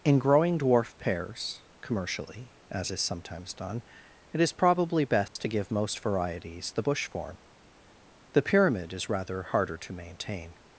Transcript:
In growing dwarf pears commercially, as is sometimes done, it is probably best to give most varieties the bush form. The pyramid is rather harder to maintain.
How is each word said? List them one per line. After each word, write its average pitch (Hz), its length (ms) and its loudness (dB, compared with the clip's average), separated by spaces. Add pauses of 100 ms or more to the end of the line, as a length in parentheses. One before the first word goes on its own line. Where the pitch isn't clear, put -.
In 143 140 6
growing 147 400 4
dwarf 127 400 4
pears 95 640 -4 (200)
commercially, 101 800 -6 (100)
as 95 180 -4
is 92 120 -6
sometimes 87 500 -8
done, 98 320 -8 (480)
it - 80 -2
is 165 140 2
probably 175 500 2
best 104 380 0
to 120 80 -4
give 107 200 -2
most 104 300 -2
varieties 87 720 -4
the 113 100 -2
bush 143 280 -2
form. - 320 -10 (920)
The 143 100 6
pyramid 117 500 2
is 92 160 -6
rather 95 340 -2
harder 87 340 0
to - 160 -12
maintain. 85 680 -10 (200)